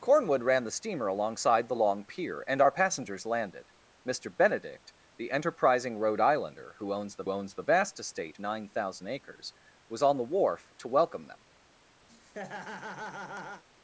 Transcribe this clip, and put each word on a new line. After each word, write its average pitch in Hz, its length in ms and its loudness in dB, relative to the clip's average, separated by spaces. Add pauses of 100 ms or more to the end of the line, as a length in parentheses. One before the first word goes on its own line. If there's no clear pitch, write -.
Cornwood 202 400 4
ran 127 220 4
the 110 80 -4
steamer 165 340 -4
alongside 113 600 2
the 127 80 -2
long 104 300 2
pier, 104 420 -8
and 160 120 -2
our 139 120 8
passengers 135 520 -2
landed. 110 480 -4 (320)
Mister 123 280 -6
Benedict, 101 640 0 (240)
the 117 120 -8
enterprising 127 680 2
Rhode 107 240 0
Islander 87 600 0
who 101 120 -4
owns 101 260 -4
the 92 120 -6
owns 98 260 -6
the 90 120 -6
vast 180 320 2
estate 87 380 -10
nine 104 280 -6
thousand 95 400 -6
acres, - 460 -12 (340)
was 113 140 -8
on 143 160 4
the 123 60 -4
wharf 127 560 0
to 123 100 -12
welcome 127 380 0
them. - 180 -20 (2500)